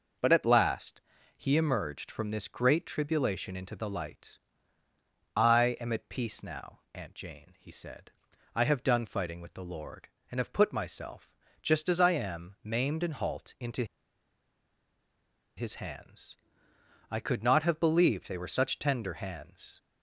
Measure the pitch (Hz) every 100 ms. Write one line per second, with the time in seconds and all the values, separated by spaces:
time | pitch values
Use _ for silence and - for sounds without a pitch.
0 | _ _ 127 160 - 117 87 69 - -
1 | _ _ _ _ - 147 160 117 78 73
2 | - - 107 104 - - 127 156 - -
3 | 147 156 123 95 - 92 92 98 107 98
4 | 80 - - - _ _ _ _ _ _
5 | _ _ _ - 117 117 123 120 120 113
6 | _ - 117 - 92 - - - _ 95
7 | 82 - 87 73 73 - 90 - - -
8 | - _ _ _ _ 113 120 143 - 120
9 | 113 104 87 85 85 - 90 82 76 -
10 | - _ _ 123 123 - 208 117 87 -
11 | - - - _ _ _ - 156 - 170
12 | 180 165 101 85 87 - 107 113 139 160
13 | 170 147 90 71 - - 120 123 113 _
14 | _ _ _ _ _ _ _ _ _ _
15 | _ _ _ _ _ - 117 - 90 69
16 | - - - - _ _ _ _ _ _
17 | _ 113 - 117 117 143 156 156 165 165
18 | 175 98 - 90 87 - 131 - 147 127
19 | 107 - 98 85 82 - - - _ _